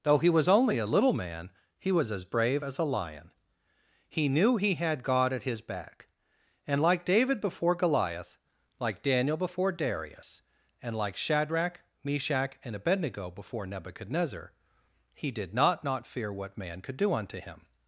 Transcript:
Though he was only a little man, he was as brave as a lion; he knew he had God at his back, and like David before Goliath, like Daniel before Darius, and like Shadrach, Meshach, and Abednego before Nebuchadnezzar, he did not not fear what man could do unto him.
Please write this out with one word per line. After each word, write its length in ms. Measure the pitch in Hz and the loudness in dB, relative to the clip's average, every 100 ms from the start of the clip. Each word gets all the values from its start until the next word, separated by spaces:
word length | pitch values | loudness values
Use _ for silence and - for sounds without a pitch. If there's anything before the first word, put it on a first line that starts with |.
Though 140 | 147 147 | 6 6
he 120 | 170 | 6
was 180 | 165 160 | 4 6
only 300 | 208 254 127 | 6 6 2
a 100 | 107 | 2
little 260 | 156 262 | 4 4
man, 380 | 143 87 82 92 _ _ _ | 2 -2 -6 -10 _ _ _
he 140 | 185 | 0
was 200 | 175 120 | 2 2
as 140 | 101 | -4
brave 400 | 90 117 113 139 | -2 2 2 2
as 160 | 139 135 | -2 -2
a 60 | |
lion; 480 | 156 113 85 76 78 _ _ _ _ _ _ _ _ | 0 0 -4 -10 -16 _ _ _ _ _ _ _ _
he 220 | - 147 | -2 0
knew 260 | 139 214 | 4 4
he 200 | 233 208 | 4 0
had 280 | 147 170 151 | 0 -2 -2
God 300 | 123 127 127 | 0 2 2
at 100 | 127 | 0
his 180 | 131 113 | -4 -6
back, 460 | - 95 80 _ - _ _ _ _ _ | -6 -10 -10 _ -20 _ _ _ _ _
and 160 | - 143 | -4 2
like 220 | 160 180 | 2 2
David 380 | - 202 254 233 | 2 2 2 0
before 340 | 196 - 170 | -4 0 0
Goliath, 640 | 175 180 139 90 85 85 _ _ _ _ _ | 2 2 2 0 -4 -10 _ _ _ _ _
like 240 | 117 101 | -4 -2
Daniel 320 | 143 127 131 | 0 2 2
before 380 | 156 180 - 190 | 0 -4 -2 -2
Darius, 680 | 170 135 87 78 - - - _ _ _ _ | 0 -2 -2 -6 -12 -18 -18 _ _ _ _
and 140 | 123 | -6
like 220 | 110 104 98 | -2 -2 -4
Shadrach, 640 | - 151 151 165 175 - _ _ | 0 0 2 -2 -2 -6 _ _
Meshach, 540 | 143 143 - 135 135 - | -4 -4 0 0 -2 -6
and 140 | 123 104 | -10 -4
Abednego 520 | 165 196 151 101 90 | 0 0 -2 -4 -8
before 380 | 95 - 113 95 | -10 -8 -6 -6
Nebuchadnezzar, 880 | 95 90 - 101 151 165 92 82 _ _ _ _ _ _ | -8 -10 -12 -6 -2 -2 -6 -12 _ _ _ _ _ _
he 160 | - 147 | -8 -6
did 220 | 113 92 | -4 -4
not 300 | 110 151 175 | 2 2 2
not 240 | 143 131 - | -4 -4 -6
fear 240 | 127 107 | -6 -6
what 260 | 98 98 - | -6 -8 -8
man 240 | 92 87 | -8 -8
could 140 | - | -10
do 180 | 131 202 | -2 0
unto 280 | 127 101 98 | 0 -4 -10
him. 260 | 95 80 _ _ | -12 -16 _ _